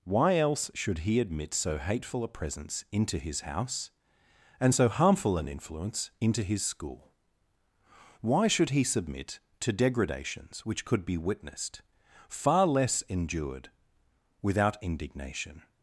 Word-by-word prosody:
Why 165 - +4
else 150 -2 +2
should 100 -7 -2
he 110 +8 +2
admit 80 -10 -4
so 75 - +1
hateful 120 +7 -3
a - - -3
presence 75 -3 -7
into 105 0 0
his - - -4
house 130 +6 -4 0.7
and 130 0 +6
so 125 -2 +6
harmful 115 - +5
an 75 - -3
influence 80 +9 -6
into 115 0 +2
his 105 0 -1
school? - - -6 1.1
Why 195 - +4
should 170 -8 +4
he 140 -1 +4
submit 75 - -2 0.2
to - - +1
degradations 125 -1 -1
which - - -4
could 90 - 0
be 90 -1 -2
witnessed, 80 - -5 0.5
far 190 +2 +4
less 135 -6 +3
endured, 80 -8 -5 0.7
without 105 +1 +2
indignation? 70 -6 -7
105 Hz, 135 wpm, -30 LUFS, 85-130 Hz, 1.1 s, and